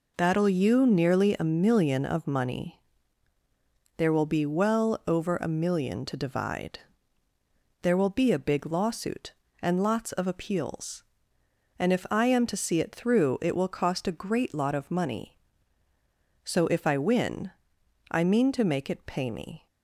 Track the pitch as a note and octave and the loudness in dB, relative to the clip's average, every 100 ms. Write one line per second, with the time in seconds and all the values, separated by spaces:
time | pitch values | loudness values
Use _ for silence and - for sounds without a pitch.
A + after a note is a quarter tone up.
0 | _ - F3 G3 G3+ F#3 G3+ B3 C4 F#3 | _ -2 0 4 2 4 4 6 6 6
1 | E3+ F#3 G3+ - D#3+ D#3+ G3+ A#3 D#3 C3 | 4 4 4 2 0 2 4 4 2 0
2 | C#3 E3 D3+ C#3 B2 - E3+ _ _ _ | 0 -2 -2 -2 -2 -6 -10 _ _ _
3 | _ _ _ _ _ _ _ _ _ - | _ _ _ _ _ _ _ _ _ -2
4 | D#3+ D#3 D3+ D#3+ D3 D#3 G3+ A3 A3 A3 | 2 2 2 0 0 0 2 2 0 -2
5 | - E3 E3 F3 E3 D#3+ E3+ F3 B2+ F#2+ | 0 0 0 -2 -2 -2 0 0 -2 -6
6 | C3+ F3 C3+ A2+ G2+ - - - _ _ | -8 -6 -6 -4 -6 -6 -10 -16 _ _
7 | _ _ _ _ _ _ _ _ F3+ F3+ | _ _ _ _ _ _ _ _ -2 2
8 | G3 F#3+ B3+ D3+ C#3 D3 D3+ E3 G#3+ - | 0 2 2 2 0 -2 -2 -2 -2 -4
9 | - - - _ _ _ - F3+ G3+ A3+ | -8 -8 -14 _ _ _ -2 0 0 -2
10 | - - F#3 F3+ - F#3+ C3 - - - | -4 -6 -4 -6 -6 -4 -4 -8 -14 -16
11 | _ _ _ _ _ _ _ _ F3+ F#3 | _ _ _ _ _ _ _ _ 0 0
12 | - G#3 A#3+ B3+ A#3 G3 - E3 - - | 0 0 2 2 0 -4 -2 -2 -2 -6
13 | - F3 C#3+ B2+ E3+ - F#3 - F3+ F3+ | 2 4 4 0 -2 -2 -4 -2 -2 -2
14 | - E3 F#3+ A#3 B3+ D3+ C#3 C#3+ - F3 | -6 -8 -4 -2 -2 -4 -2 -4 -4 -4
15 | D#3+ A2 - _ _ _ _ _ _ _ | -2 -6 -10 _ _ _ _ _ _ _
16 | _ _ _ _ - F#3 E3 E3 D#3+ C#3 | _ _ _ _ -4 0 0 0 0 0
17 | D#3 A#3+ A2+ - F#3 _ _ _ _ _ | 2 0 0 -4 -10 _ _ _ _ _
18 | _ E3 F3 G#3+ C4 C4 G3+ C3+ - F3 | _ -2 2 2 2 2 0 0 -4 -10
19 | - - B2+ G#2 - D#3+ _ _ | -8 -6 -6 -6 -12 -16 _ _